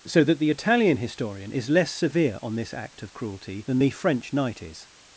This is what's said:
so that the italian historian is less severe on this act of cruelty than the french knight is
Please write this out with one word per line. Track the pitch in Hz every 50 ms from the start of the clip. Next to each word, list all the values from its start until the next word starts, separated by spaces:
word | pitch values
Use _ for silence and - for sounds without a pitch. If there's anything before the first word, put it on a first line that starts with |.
| _
so | - - 170 147
that | 139 165 143
the | 156 151
italian | 151 - - 208 233 240 226 185 147
historian | 101 120 110 - - - 107 98 98 98 101 -
is | 135 107 127
less | 151 180 170 -
severe | - - 180 147 143 170 165 123 95 -
on | - 117 110
this | 113 113 - -
act | 127 107 - - - 107
of | 101 -
cruelty | - 123 107 98 95 - - 95 101 107
than | - 127
the | 127 139 135
french | - - - 185 143 120 - -
knight | - 143 139 120 101 -
is | - 82 82 - - - - - - - -